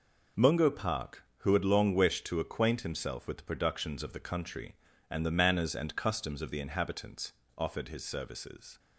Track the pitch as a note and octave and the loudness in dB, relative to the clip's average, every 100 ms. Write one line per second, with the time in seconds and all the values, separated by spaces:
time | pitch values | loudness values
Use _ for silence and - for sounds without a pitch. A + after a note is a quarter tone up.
0 | _ _ _ - B2+ E3+ D#3 - F2+ C#2+ | _ _ _ 4 6 6 4 2 -2 -2
1 | A1 - _ _ G2+ G2 F#2+ G2+ G#2 F#2 | -4 -16 _ _ 4 4 6 4 6 4
2 | F2+ - - E2+ D#2+ - A2+ A#2 - D#2 | 4 2 -4 -4 -4 0 2 2 -4 -6
3 | - B1+ - D2+ - E2 E2+ - D#2+ C#2+ | -6 -6 -8 -10 -8 -2 -2 -2 -6 -6
4 | D2+ D#2 - F2 E2+ - G#1+ - _ _ | -8 -10 -6 -6 -6 -10 -12 -18 _ _
5 | _ D#2+ E2 E2+ F2+ F2+ D#2+ A#1+ D#2 - | _ -2 0 4 4 4 0 -4 -6 -2
6 | A2 G#2 D#2 C#2+ D2 D2 C#2 E2+ E2+ - | -2 -2 -6 -6 -6 -6 -4 -4 -4 -6
7 | G#1+ - - _ _ - D#2+ - C2+ D2+ | -10 -12 -14 _ _ -6 -4 -4 -8 -10
8 | - C#2+ B1+ - - - - - _ | -8 -8 -8 -10 -12 -16 -20 -20 _